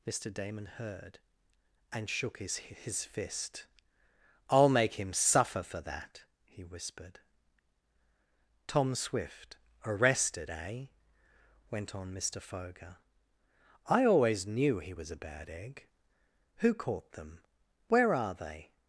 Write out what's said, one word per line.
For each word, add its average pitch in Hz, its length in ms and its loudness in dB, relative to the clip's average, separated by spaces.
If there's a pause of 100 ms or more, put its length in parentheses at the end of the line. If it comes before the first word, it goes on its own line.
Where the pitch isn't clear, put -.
Mister 110 260 -6
Damon 104 340 -6
heard, 98 540 -12 (720)
and 110 180 -6
shook - 300 -4
his 98 180 -6
his - 480 -8
fist. - 640 -8 (840)
"I'll 139 200 10
make 117 260 4
him 95 180 -6
suffer - 480 4
for 87 200 -8
that," - 420 -10 (200)
he - 200 -18
whispered. 85 560 -14 (1500)
"Tom 131 300 2
Swift - 640 -6 (280)
arrested, 107 640 2
eh?" 95 380 -8 (840)
went 104 240 -6
on 92 200 -8
Mister - 260 -6
Foger. 90 580 -12 (880)
"I 233 180 4
always 117 440 6
knew 117 320 2
he 90 140 -10
was 82 200 -10
a 78 140 -10
bad 76 240 -12
egg. 95 400 -14 (680)
Who 233 160 4
caught 107 380 -6
them? 80 320 -16 (440)
Where 233 260 4
are 107 200 0
they?" 78 380 -12 (160)